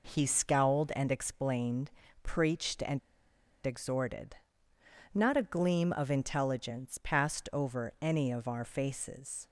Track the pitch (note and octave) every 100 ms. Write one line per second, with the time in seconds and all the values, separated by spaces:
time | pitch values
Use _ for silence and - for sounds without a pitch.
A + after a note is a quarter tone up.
0 | - - C#3 - - C#3 C3+ C#3 D3+ -
1 | C3+ C3 - - C3+ B2 A#2+ A#2+ C#3 -
2 | - - - - D#3+ E3 - - - C#3+
3 | _ _ _ _ _ _ C3+ A#2+ - C3
4 | B2+ - - - _ _ _ _ - -
5 | - G3+ A3+ C#4+ G#3 E3+ F3+ F3 F3 -
6 | C#3 C#3 - D3 C3+ B2+ - A#2+ C3 -
7 | - D3 D3+ - - C#3+ C#3 B2 A#2 -
8 | D#3+ D#3+ C3+ A#2+ A#2+ A#2+ A#2+ - C3+ C3
9 | - - C#3 - -